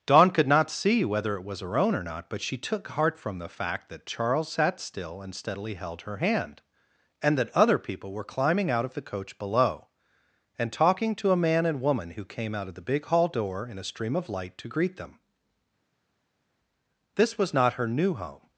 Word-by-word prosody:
Dawn 155 +6 +10
could 155 -5 +3
not 150 +3 +5
see 210 +1 +3
whether 105 0 -1
it 90 - -9
was 100 -1 -8
her - - -4
own - - +4
or - - -2
not, 85 0 -9
but 105 - -6
she 130 - -3
took 200 - -4
heart 155 +4 +1
from 105 -11 -7
the 85 -1 -9
fact - - -5
that - - -15
Charles 130 +7 -1
sat 160 +4 +1
still 90 0 -8
and 95 -1 -11
steadily 100 +3 -6
held 85 -2 -9
her 105 -1 -8
hand, - - -1 0.6
and 150 0 +3
that 120 -3 -1
other 210 +4 +7
people 95 -2 -9
were 105 +2 -6
climbing 155 - +1
out 120 0 +1
of 130 - -11
the 145 - -4
coach 100 -7 -9
below, 105 - +1 0.7
and 115 -1 -2
talking 185 +7 +3
to 200 -1 +1
a 185 - +5
man 165 -1 +3
and 150 -6 -1
woman 125 -11 0
who 100 +3 -10
came 110 +1 -6
out 100 -2 -5
of 95 - -12
the - - -13
big 145 +3 -2
hall 170 +1 +4
door 105 - -4
in 110 -5 -12
a 95 - -10
stream 115 +5 -4
of 180 0 -2
light 95 -1 -7
to - - -11
greet 175 +9 -1
them. - - -13 2.0
This 225 +3 +4
was 195 -6 0
not 125 -3 +4
her 120 -2 -2
new 165 +10 +1
home 70 - -11
125 Hz, 215 wpm, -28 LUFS, 100-160 Hz, 2.0 s, Dawn